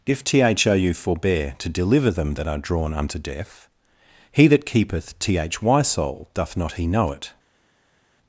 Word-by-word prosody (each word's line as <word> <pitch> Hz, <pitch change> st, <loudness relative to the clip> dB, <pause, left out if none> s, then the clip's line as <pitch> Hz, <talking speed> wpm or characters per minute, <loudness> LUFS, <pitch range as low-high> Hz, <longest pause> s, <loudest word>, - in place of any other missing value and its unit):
"If 135 Hz, 0 st, -1 dB
THOU 105 Hz, -, +3 dB
forbear 85 Hz, -5 st, -2 dB
to -, -, -6 dB
deliver 105 Hz, -, +2 dB
them 80 Hz, -5 st, -4 dB
that 75 Hz, +2 st, -7 dB
are 75 Hz, -1 st, -4 dB
drawn 80 Hz, +1 st, -4 dB
unto 75 Hz, -1 st, -5 dB
DEATH... -, -, -12 dB, 0.6 s
He 150 Hz, +2 st, +8 dB
that 145 Hz, -1 st, +4 dB
keepeth 85 Hz, -, -2 dB
T 95 Hz, -1 st, 0 dB
H 80 Hz, 0 st, -4 dB
Y 130 Hz, +6 st, +4 dB
SOUL -, -, -2 dB
doth -, -, -5 dB
not 80 Hz, -4 st, -4 dB
He 85 Hz, -2 st, -5 dB
know 110 Hz, 0 st, +1 dB
it!" 70 Hz, 0 st, -12 dB
90 Hz, 165 wpm, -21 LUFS, 80-115 Hz, 0.6 s, He